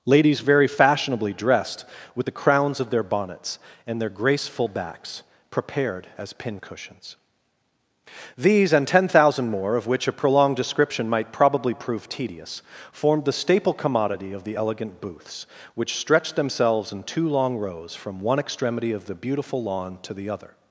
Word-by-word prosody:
Ladies 145 +1 +6
very 145 +3 +6
fashionably 135 -6 +3
dressed, 95 - 0 0.3
with 125 +2 -4
the 135 - -4
crowns 140 -1 +2
of 130 -4 -4
their 115 -2 +1
bonnets, 95 -3 -5 0.3
and 115 0 -6
their 110 - -2
graceful 135 +4 -1
backs, - - -9 0.3
prepared 130 -10 -4
as - - -11
pincushions. - - -13 1.2
These, 195 -2 +4
and 145 -3 +5
ten 185 +4 +5
thousand 150 -7 +5
more, 100 +2 -2
of 115 -1 -2
which 130 +1 0
a - - +1
prolonged 140 -1 +4
description 130 -2 0
might 115 -1 -1
probably 140 -4 +3
prove 115 -6 -7
tedious, - - -8 0.3
formed 150 0 +1
the 140 - +1
staple 185 +3 +2
commodity 105 -10 -2
of 100 -2 -11
the 105 0 -7
elegant 110 -2 -5
booths, - - -12 0.3
which 115 - -3
stretched 160 +1 +2
themselves 115 - 0
in 100 -1 -10
two 165 +9 -2
long 130 -4 0
rows 85 -6 -8
from 95 -2 -11
one 130 +7 +1
extremity 115 -5 -3
of 100 -3 -8
the 100 - -8
beautiful 130 +4 -4
lawn 95 -2 -6
to - - -9
the 100 0 -9
other. 100 -2 -9
125 Hz, 160 wpm, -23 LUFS, 105-145 Hz, 1.2 s, Ladies